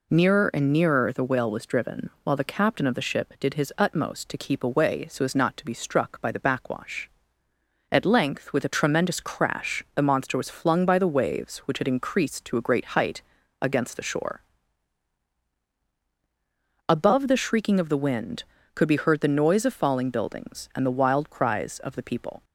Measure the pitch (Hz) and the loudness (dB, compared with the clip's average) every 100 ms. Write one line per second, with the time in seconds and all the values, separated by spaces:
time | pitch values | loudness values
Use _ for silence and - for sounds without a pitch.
0 | _ 160 180 202 202 147 139 151 170 139 | _ 4 6 4 2 2 2 4 4 4
1 | 117 127 131 127 117 107 - 123 - - | 2 -2 0 0 0 -4 -2 -2 -2 -8
2 | - _ - 139 - - 208 - 131 127 | -10 _ -4 -2 -2 0 0 2 -2 -2
3 | - 117 - - 139 143 139 - 202 165 | -2 -4 -4 -4 -4 -2 -4 0 0 0
4 | 127 - - - - 139 127 135 147 76 | -4 -6 -12 -12 -4 -4 0 2 2 0
5 | - - 131 131 120 - - 117 - 151 | -8 -4 -2 2 0 -2 -10 -10 -2 -2
6 | 117 - 120 - 139 131 - - - - | -2 -6 -6 -2 -2 -2 -6 -10 -8 -12
7 | - _ _ _ _ _ _ _ _ 143 | -12 _ _ _ _ _ _ _ _ 2
8 | 170 233 147 - - 147 - - 151 156 | 4 2 2 -4 -4 -4 -2 0 2 2
9 | 180 - - - 151 - - - - - | 2 -4 -10 -2 -2 0 -6 -8 -6 0
10 | 143 135 - 131 117 - 165 165 185 185 | 2 2 0 -4 -4 -2 2 4 4 4
11 | 190 139 92 71 - - - 135 135 127 | 4 2 0 -2 -8 -10 -6 -4 -2 -2
12 | - 202 143 - - 120 - 120 - - | -2 -2 -2 -4 -4 -4 0 0 2 0
13 | 98 - _ _ _ _ 135 135 120 - | 0 -4 _ _ _ _ 0 0 -2 -8
14 | - - - - _ _ _ _ _ _ | -6 -6 -6 -10 _ _ _ _ _ _
15 | _ _ _ _ _ _ _ _ _ _ | _ _ _ _ _ _ _ _ _ _
16 | _ _ _ _ _ _ _ _ - 160 | _ _ _ _ _ _ _ _ 0 4
17 | 202 262 269 254 - 226 208 196 160 147 | 6 4 2 0 2 0 2 0 2 0
18 | 143 117 - 117 - _ _ - 156 147 | 0 -2 -4 -10 -12 _ _ -2 2 4
19 | - 151 151 143 151 208 247 - 147 131 | 2 2 2 2 2 2 0 0 0 0
20 | 127 120 101 - - - - - 131 127 | -2 -2 -4 -8 -14 -16 -12 -2 -2 2
21 | 131 139 151 - 123 104 69 - - - | 2 2 -2 -2 0 0 -4 -8 -10 -10
22 | - 117 - - _ | -6 -6 -6 -12 _